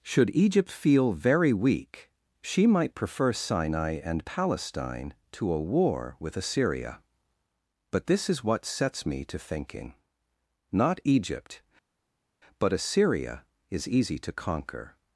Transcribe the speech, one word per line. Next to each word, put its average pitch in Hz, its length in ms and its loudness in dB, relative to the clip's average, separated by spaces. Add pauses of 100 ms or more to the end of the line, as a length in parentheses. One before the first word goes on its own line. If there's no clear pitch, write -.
Should 117 300 4
Egypt 190 380 4
feel 131 420 4
very 135 400 4
weak 98 560 0 (340)
she - 220 2
might 190 300 4
prefer 123 380 0
Sinai 80 720 0
and 82 220 -2
Palestine 71 880 -4 (200)
to 95 180 -4
a 80 80 0
war 80 640 -2
with 80 160 -8
Assyria. 67 640 -4 (920)
But - 160 -2
this 196 240 0
is 135 140 -2
what 110 200 0
sets - 440 -4
me 69 160 -4
to - 160 -10
thinking: - 560 -10 (760)
Not 135 320 2
Egypt, 107 580 0 (1000)
but 95 140 2
Assyria, 82 720 0 (240)
is 87 180 -6
easy 120 300 0
to - 160 -8
conquer. 73 640 -8 (180)